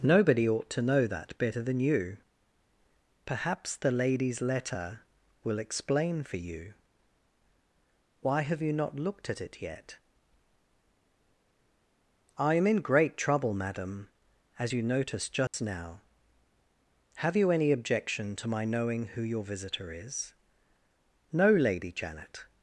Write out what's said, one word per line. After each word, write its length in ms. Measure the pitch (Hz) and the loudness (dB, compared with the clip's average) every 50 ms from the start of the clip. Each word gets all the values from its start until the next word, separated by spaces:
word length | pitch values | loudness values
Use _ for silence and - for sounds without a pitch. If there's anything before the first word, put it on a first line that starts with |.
| - | 6
"Nobody 460 | 131 165 202 208 160 123 117 117 113 | 6 6 8 8 6 6 6 4 2
ought 200 | 110 113 - _ | 2 0 -2 _
to 100 | - 143 | -4 -2
know 240 | 120 123 139 143 123 | 0 4 4 4 4
that 300 | 107 101 80 - - - | 2 -2 -6 -8 -10 -4
better 240 | _ 123 113 107 120 | _ -2 -2 -2 -4
than 180 | 113 127 127 127 | -4 -2 -2 0
you. 380 | 127 143 156 113 90 90 95 - _ _ _ _ _ _ _ _ _ _ _ _ _ _ _ _ _ _ _ _ _ | 2 2 2 0 0 -4 -8 -14 _ _ _ _ _ _ _ _ _ _ _ _ _ _ _ _ _ _ _ _ _
Perhaps 520 | - 135 - - 170 185 - - - - | -6 -6 -4 -2 -2 -4 -4 -6 -10 -8
the 140 | - - 139 | 0 0 2
lady's 500 | 123 123 127 131 131 127 131 127 120 - | 2 2 2 2 2 2 0 -2 -2 -2
letter 600 | 127 123 131 127 - - - 95 87 87 110 - _ _ _ _ _ _ _ _ _ | -2 0 -2 -2 -4 -4 -6 -6 -6 -8 -10 -12 _ _ _ _ _ _ _ _ _
will 160 | 110 107 104 | -4 -2 -2
explain 640 | - _ - - - - 139 147 160 175 170 160 135 | -4 _ -8 -8 -2 0 0 0 2 0 -2 -4 -6
for 140 | - - | -6 -8
you. 360 | 90 87 87 82 80 82 104 104 _ _ _ _ _ _ _ _ _ _ _ _ _ _ _ _ _ _ _ _ _ _ _ _ _ _ _ _ _ | -8 -8 -8 -10 -10 -12 -16 -18 _ _ _ _ _ _ _ _ _ _ _ _ _ _ _ _ _ _ _ _ _ _ _ _ _ _ _ _ _
Why 200 | - 135 135 151 | -2 0 0 2
have 200 | 151 143 170 147 | 0 0 -2 -2
you 120 | 160 156 151 | 0 -2 0
not 220 | 151 151 - - | 0 -2 -2 -4
looked 340 | 139 151 190 208 - - - | -4 -4 -4 -6 -6 -8 -8
at 120 | 110 - | -6 -6
it 200 | 92 - - - | -6 -12 -10 -10
yet?" 360 | - 82 78 - - - - - _ _ _ _ _ _ _ _ _ _ _ _ _ _ _ _ _ _ _ _ _ _ _ _ _ _ _ _ _ _ _ _ _ _ _ _ _ _ _ _ _ _ _ _ _ _ _ | -10 -10 -10 -12 -14 -20 -20 -20 _ _ _ _ _ _ _ _ _ _ _ _ _ _ _ _ _ _ _ _ _ _ _ _ _ _ _ _ _ _ _ _ _ _ _ _ _ _ _ _ _ _ _ _ _ _ _
"I 200 | - 139 151 160 | 0 2 4 4
am 100 | 170 185 | 4 4
in 160 | 208 220 202 | 4 4 2
great 340 | 147 - 131 147 165 - - | 2 4 6 6 6 4 0
trouble, 380 | - - - 143 143 135 113 104 | -2 0 2 2 2 2 0 0
madam, 560 | 98 95 98 98 - 92 92 101 101 101 - _ _ _ _ _ _ _ _ _ | 0 -2 -2 -4 -4 -6 -6 -6 -8 -10 -14 _ _ _ _ _ _ _ _ _
as 160 | - 123 113 | -6 -4 -2
you 120 | 127 120 113 | 0 0 0
noticed 500 | 117 127 135 135 - - 98 - - - | 0 0 0 0 -2 -4 -6 -6 -4 -2
just 280 | - 131 123 - - | -2 -2 -2 -2 -4
now" 400 | 120 104 95 87 85 85 85 - _ _ _ _ _ _ _ _ _ _ _ _ _ _ _ _ _ _ _ _ _ _ _ | -4 -4 -4 -6 -8 -10 -14 -16 _ _ _ _ _ _ _ _ _ _ _ _ _ _ _ _ _ _ _ _ _ _ _
"Have 180 | - - 165 175 | -4 -4 0 2
you 160 | 208 202 180 | 4 4 4
any 220 | 175 160 156 147 143 | 4 4 4 4 2
objection 640 | 123 113 - 123 107 - - - - 107 101 101 | 2 2 -2 -2 -2 0 -4 -6 -4 -4 -6 -6
to 100 | - - | -6 -4
my 160 | 117 110 110 110 | -2 -2 0 0
knowing 440 | 110 113 117 117 120 117 117 117 | 0 0 0 0 0 -2 -4 -6
who 140 | - - 120 | -6 -6 -6
your 220 | 113 113 113 110 101 | -4 -4 -4 -4 -4
visitor 480 | 98 101 92 98 95 - - 98 85 | -6 -8 -8 -6 -8 -8 -10 -10 -12
is?" 420 | 82 85 95 127 143 - - - _ _ _ _ _ _ _ _ _ _ _ _ _ _ _ _ _ _ _ _ - | -10 -12 -12 -10 -8 -8 -10 -10 _ _ _ _ _ _ _ _ _ _ _ _ _ _ _ _ _ _ _ _ 2
"No, 200 | 160 190 214 220 | 4 6 6 8
Lady 380 | 180 135 110 92 87 - 90 | 6 6 4 2 0 -4 -6
Janet." 540 | - - - 82 78 78 - - - - - _ _ _ | -6 -6 -8 -6 -8 -12 -16 -16 -16 -18 -18 _ _ _